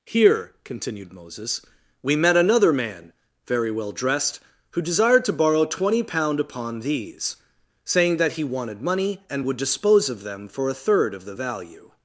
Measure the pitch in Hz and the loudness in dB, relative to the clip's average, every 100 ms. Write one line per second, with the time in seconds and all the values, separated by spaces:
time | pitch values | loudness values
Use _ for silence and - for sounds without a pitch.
0 | - 226 214 113 90 _ - 120 - 104 | -2 6 6 6 -4 _ -14 -8 -8 -8
1 | 92 90 85 92 110 - - _ _ _ | -14 -16 -16 -12 -8 -8 -10 _ _ _
2 | 131 151 170 175 180 233 196 139 117 90 | 0 2 4 4 4 6 4 4 -2 -8
3 | 85 _ _ _ - 123 113 110 104 95 | -18 _ _ _ -4 -2 0 -4 -6 -4
4 | 127 143 - - _ _ _ 170 165 175 | -2 -2 -4 -6 _ _ _ -6 -2 0
5 | 226 247 247 151 156 156 160 - 196 226 | 4 4 2 0 2 2 0 0 0 0
6 | - 165 156 147 147 127 117 117 123 147 | 0 -2 -2 -2 -4 -6 -8 -6 -4 -4
7 | 98 - - - _ _ _ _ - 180 | -6 -8 -10 -10 _ _ _ _ -2 2
8 | 175 165 160 160 147 127 117 101 147 185 | 2 2 0 0 -4 -4 -6 -6 -4 -2
9 | 196 190 - 139 131 131 135 - 208 208 | -2 -6 -8 -4 -2 -2 -4 -2 4 4
10 | 202 110 101 101 101 - 135 135 - 202 | 4 -6 -8 -10 -10 -4 -4 -2 0 2
11 | 120 95 92 98 127 107 87 80 - _ | 2 -2 -10 -8 -6 -6 -10 -16 -20 _